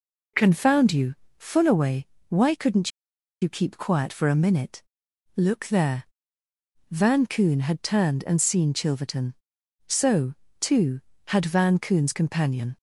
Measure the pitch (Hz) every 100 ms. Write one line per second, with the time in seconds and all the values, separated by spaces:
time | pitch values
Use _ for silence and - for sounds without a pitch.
0 | _ _ _ - 202 170 269 285 240 147
1 | 131 - - _ - 320 330 180 139 131
2 | - - _ 175 269 320 262 202 180 _
3 | _ _ _ _ 175 - 170 - - 160
4 | 135 - 151 147 180 170 127 - _ _
5 | _ _ _ - 180 226 - 202 151 131
6 | - _ _ _ _ _ _ _ _ 160
7 | 214 277 254 - 185 139 139 165 - 214
8 | 175 135 - 170 - 190 151 139 160 135
9 | 139 135 127 - _ _ _ _ _ -
10 | 269 196 127 - - _ - 277 151 131
11 | _ - - 202 170 180 185 180 - 170
12 | 143 - 160 165 147 127 120 127